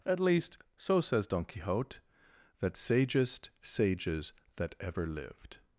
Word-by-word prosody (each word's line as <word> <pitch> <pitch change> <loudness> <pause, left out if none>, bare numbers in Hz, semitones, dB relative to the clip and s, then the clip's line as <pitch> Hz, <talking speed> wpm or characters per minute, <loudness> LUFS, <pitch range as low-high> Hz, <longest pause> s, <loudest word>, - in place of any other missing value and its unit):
At 185 -1 +2
least, 175 -3 +4 0.2
so 190 -2 +4
says 105 -10 +2
Don 90 -5 -1
Quixote, - - -3 0.6
that - - -1
sagest 130 +1 +3
sages 90 -7 0 0.2
that - - -4
ever 85 - -4
lived. 75 -2 -10
115 Hz, 125 wpm, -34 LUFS, -, 0.6 s, least